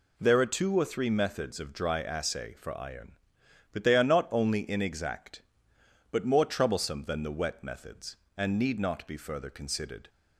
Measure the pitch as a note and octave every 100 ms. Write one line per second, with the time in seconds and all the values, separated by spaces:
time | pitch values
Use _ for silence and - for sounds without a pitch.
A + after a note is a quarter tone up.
0 | _ _ A2+ B2 B2+ - F#3+ F#3+ D3 -
1 | B2 G#2+ G2+ - C#2 - D2 - F2 D#2+
2 | A1+ D#2 - - A1+ - - - C2+ B1
3 | A1+ - _ _ _ - _ G#2 A#2+ B2
4 | B2+ E3 - A#2 A2 G#2+ - G2+ G2 D#2
5 | D#2+ A1+ - - _ _ _ _ _ _
6 | _ A#2 A2+ C#3 D3+ - B2+ F#2+ - D2
7 | C#2 D2+ D2+ D2+ E2+ - C2+ B1 A1+ -
8 | - - _ - G2 G2+ B2+ A2 F#2+ D#2+
9 | - D2+ - D2 C#2 - C#2 - D2+ A1
10 | - _ _